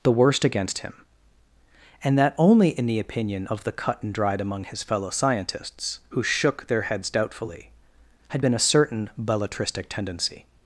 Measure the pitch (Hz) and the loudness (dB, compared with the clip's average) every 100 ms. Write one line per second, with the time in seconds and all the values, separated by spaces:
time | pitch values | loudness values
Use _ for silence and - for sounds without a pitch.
0 | - 117 131 135 113 104 95 - 98 - | 4 6 4 4 0 0 -4 -6 -10 -16
1 | _ _ _ _ _ _ _ _ - _ | _ _ _ _ _ _ _ _ -20 _
2 | 139 139 139 - 170 226 180 - 120 110 | 2 4 4 4 6 8 6 2 -2 -2
3 | 101 120 107 98 95 107 - - - 110 | -2 -4 -4 -4 -4 -4 -4 -4 -4 -4
4 | 107 104 101 98 101 98 95 110 - 104 | -6 -2 0 0 -4 -6 -8 -12 -4 -4
5 | 95 - 135 117 92 - - - - - | -2 -2 0 0 -4 -8 -14 -10 -10 -10
6 | _ - - - 147 - - 113 101 104 | _ -4 -2 0 0 -2 -2 -2 -2 -6
7 | - 110 107 - 113 85 - - _ _ | -2 -2 -2 -6 -12 -12 -20 -20 _ _
8 | _ _ _ 143 127 117 - 151 151 110 | _ _ _ -2 0 2 4 4 4 0
9 | 104 - 110 107 101 - 104 - 90 - | -6 -6 -2 -2 -2 -4 -4 -6 -8 -6
10 | 95 87 - - _ _ | -6 -4 -6 -8 _ _